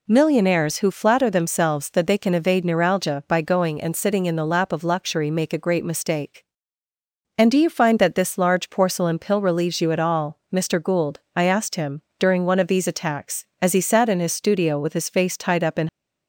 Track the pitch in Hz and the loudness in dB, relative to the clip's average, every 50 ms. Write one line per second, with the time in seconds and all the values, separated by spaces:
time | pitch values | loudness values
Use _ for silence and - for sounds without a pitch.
0 | _ - 214 254 302 311 294 240 196 185 185 165 151 151 - - - 196 - - | _ 4 4 4 4 4 4 4 4 4 2 2 0 -2 -2 0 -2 -2 -2 2
1 | - 214 233 262 269 233 185 180 170 165 - - 170 160 151 143 147 - - 185 | 2 2 2 2 0 0 0 0 -2 0 -2 0 0 0 0 -4 -6 -2 -2 0
2 | 170 156 202 208 - 196 175 170 160 190 185 185 170 170 165 165 170 180 196 190 | 0 0 -2 -2 0 -2 -2 0 0 0 0 0 0 0 0 0 0 0 0 0
3 | - 165 143 143 - _ 170 165 156 - 180 180 175 165 151 - - 165 170 - | -2 -4 -6 -6 -2 _ -2 -2 0 0 0 0 0 -2 -2 -4 -6 -6 -6 -2
4 | - 208 202 196 180 175 165 160 156 156 170 175 190 _ 175 151 165 170 175 185 | -2 0 0 0 0 0 -2 -2 -2 0 0 0 0 _ -4 -4 -2 -2 -2 -2
5 | _ - - 165 151 147 156 165 160 - - 156 - 175 170 165 - 170 160 - | _ -4 -4 -2 -2 -2 -2 -2 -2 -4 -6 -4 -2 -2 -2 -2 -2 -4 -6 -6
6 | - - 165 151 139 - _ - _ _ _ _ _ _ _ _ _ _ _ _ | -4 -4 -4 -4 -4 -10 _ -20 _ _ _ _ _ _ _ _ _ _ _ _
7 | _ _ _ _ _ _ _ - 220 233 247 285 320 330 - - 240 226 233 214 | _ _ _ _ _ _ _ 2 4 4 6 4 2 2 2 2 2 4 4 4
8 | 196 170 - - 185 - - - 180 180 180 180 - _ - - 190 185 - - | 2 2 2 0 -2 -2 -2 0 2 2 2 0 -2 _ 0 0 0 0 0 -2
9 | 180 170 165 165 - - 202 208 202 185 170 175 175 175 160 - 175 160 160 165 | -2 -2 -2 -4 -2 -2 -2 0 0 0 0 0 -2 -2 -2 -2 -2 0 0 0
10 | 160 170 170 160 151 147 - _ _ _ - 180 185 - - 175 - - 190 180 | 0 0 0 -2 -2 -6 -10 _ _ _ -4 -4 -2 -2 -4 -2 0 0 0 0
11 | 156 143 - - _ _ _ 175 175 180 185 214 - - - - 156 143 139 156 | 0 -2 -4 -10 _ _ _ 0 2 2 2 0 -2 -4 -6 -6 -6 -6 -6 -10
12 | _ _ _ _ - 185 185 180 180 175 185 190 185 170 190 185 175 180 170 - | _ _ _ _ 2 2 2 2 2 2 2 0 2 2 0 0 0 -2 -6 -4
13 | - 160 147 143 - - - - - _ _ _ 180 180 - 190 175 - 226 220 | -6 -6 -6 -6 -8 -10 -12 -12 -12 _ _ _ -2 2 2 0 2 2 2 2
14 | 240 226 196 175 170 165 - - - 214 208 185 170 156 147 143 147 160 - 170 | 4 2 0 0 -2 -2 -4 -2 0 0 0 2 0 0 0 -2 -4 -4 -4 -4
15 | - - - 190 185 180 - - - 190 175 170 170 160 - - 160 165 _ _ | -6 -2 -2 0 0 0 -4 -4 -2 -2 0 0 0 -2 -2 -2 -4 -4 _ _
16 | _ _ _ _ _ | _ _ _ _ _